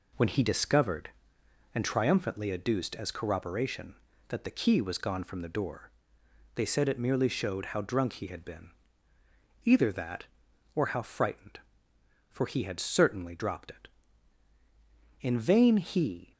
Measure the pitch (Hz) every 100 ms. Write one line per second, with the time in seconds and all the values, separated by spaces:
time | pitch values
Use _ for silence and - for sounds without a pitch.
0 | _ - 117 - 110 - - 147 110 78
1 | - _ _ _ _ _ _ 120 101 117
2 | 113 185 143 101 104 90 104 104 - -
3 | 104 - 107 95 90 98 131 - 85 -
4 | _ _ _ 117 - - - 208 95 90
5 | 107 92 92 92 85 107 90 - - _
6 | _ _ _ - - - 107 - 143 123
7 | 123 131 131 - 113 95 95 107 101 127
8 | 127 - 92 87 85 82 87 _ _ _
9 | _ _ _ _ _ _ - 247 113 92
10 | 82 90 - _ _ _ _ - 143 127
11 | 113 - 110 - - - _ _ _ _
12 | _ _ _ - 127 135 95 90 - -
13 | 165 101 87 87 107 85 - - - _
14 | _ _ _ _ _ _ _ _ _ _
15 | _ _ 131 120 113 214 240 214 160 185
16 | 135 87 87